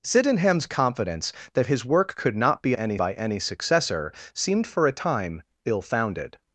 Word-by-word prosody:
Sydenham's 200 Hz, -, +4 dB
confidence 120 Hz, -, -1 dB, 0.2 s
that 130 Hz, -, +2 dB
his 135 Hz, -4 st, 0 dB
work 170 Hz, +8 st, +2 dB
could 110 Hz, -, -1 dB
not 120 Hz, +4 st, +2 dB
be 130 Hz, -, +2 dB
any 110 Hz, -4 st, -1 dB
by 90 Hz, -1 st, 0 dB
any 110 Hz, 0 st, -4 dB
successor 90 Hz, -, 0 dB, 0.2 s
seemed 210 Hz, +4 st, 0 dB
for 170 Hz, -8 st, +2 dB
a 140 Hz, -, +3 dB
time 85 Hz, -, -3 dB, 0.2 s
ill -, -, 0 dB
founded. 110 Hz, -5 st, -3 dB
125 Hz, 165 wpm, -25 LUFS, 105-170 Hz, 0.2 s, Sydenham's